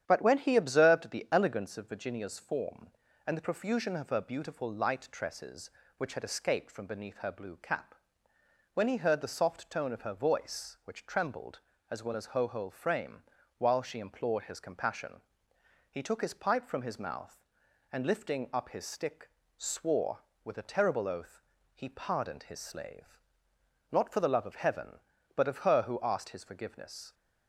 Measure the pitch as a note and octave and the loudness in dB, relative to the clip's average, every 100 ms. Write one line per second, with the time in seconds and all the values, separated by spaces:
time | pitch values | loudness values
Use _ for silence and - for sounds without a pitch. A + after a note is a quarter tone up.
0 | - F3+ G#3+ C#4 C#4 B3 D3 C3+ D#3+ E3 | 6 6 8 4 6 4 6 8 10 8
1 | - - - F3 F#3+ A#2 G2 - G2+ G2+ | 4 -8 2 4 4 0 -6 -10 -10 -8
2 | C3 A#2+ G2 - - C#3+ F#2+ - - _ | -6 -4 -6 -8 -4 -4 -2 -8 -20 _
3 | _ _ - D#3 - E3 F#3+ A#3 A3 F3 | _ _ -6 -4 -4 -4 -2 0 0 -4
4 | C3+ A#2 - C3 D#3+ - A#2+ G#2+ A2+ C3 | 0 -2 0 -6 -6 -6 -6 0 0 0
5 | - - E2+ - C2+ C2 - _ _ _ | -6 -6 -6 -6 -12 -12 -16 _ _ _
6 | C3 C3+ G#2+ - - B2+ - - G2+ G2+ | -6 -4 -6 -2 0 0 -2 -12 -8 -8
7 | G2+ - G#2 F#2+ G2 E2 - - - - | -8 -6 -6 -6 -12 -14 -4 -4 -4 -20
8 | _ _ _ _ _ _ _ - A3+ B3 | _ _ _ _ _ _ _ 0 0 2
9 | D#3+ D3+ C#3+ - E3 - - E3 C#3 A#2 | 2 2 0 2 0 0 -8 -4 -2 -4
10 | A2+ G2 D3 D3+ - - - - - - | -6 0 2 2 -2 -10 -10 -14 -16 -14
11 | - G3+ D#3+ G#2+ A#1+ - _ _ _ A2+ | -4 -2 -2 -6 -12 -16 _ _ _ -6
12 | A2+ A2 - C3 B2 A2+ F#2+ - E3 D#3 | -4 -6 -2 0 0 -2 -8 -4 -2 -2
13 | C#2+ G#1+ _ _ _ _ A#2+ B2+ B2 A#2+ | -4 -16 _ _ _ _ 4 4 0 -8
14 | G2 - B2 A2 - F#2 - F#2 A#2 - | -10 -4 -2 -2 -4 -12 -12 -2 -2 -2
15 | - - _ _ _ _ _ _ _ C#3 | -12 -14 _ _ _ _ _ _ _ -10
16 | C3 A3 F#3 - - B3 B3 C#3+ B2 G#2+ | -4 -2 -2 -2 0 0 0 -6 -4 -6
17 | F#2+ B1 - - _ _ _ _ _ C3 | -8 -8 -10 -20 _ _ _ _ _ -4
18 | C3 G#3 - C#3 A#2+ B2+ - G#2 - - | 0 -2 -2 -4 -2 -4 -4 -10 -10 -6
19 | D#3+ - - _ _ _ - - E3 C#3 | -6 -8 -20 _ _ _ -8 -4 0 2
20 | D2+ - _ _ - - - F3+ G3+ B2 | 0 -4 _ _ -12 -10 -4 2 2 2
21 | G2 F2 E2 - _ _ _ _ C3 - | -2 -4 -8 -20 _ _ _ _ -12 -8
22 | - E3 G#2+ C#2+ - - - - - G1+ | -2 -2 -2 -6 -12 -12 -10 -10 -10 -12
23 | - _ _ _ _ _ _ _ _ E3 | -20 _ _ _ _ _ _ _ _ 0
24 | G#3 G#3+ D#3+ B2+ G2+ - E3 A2 B1 - | 2 2 4 4 2 0 0 0 -10 -16
25 | _ _ _ - C#3 C3+ F#3+ C#3+ A2 B2 | _ _ _ 2 2 4 6 6 6 -2
26 | A#2+ F#2+ - F#2+ - F#2+ - - - - | 0 -2 -4 -14 -14 -10 -10 -10 -14 -14
27 | - _ _ _ | -16 _ _ _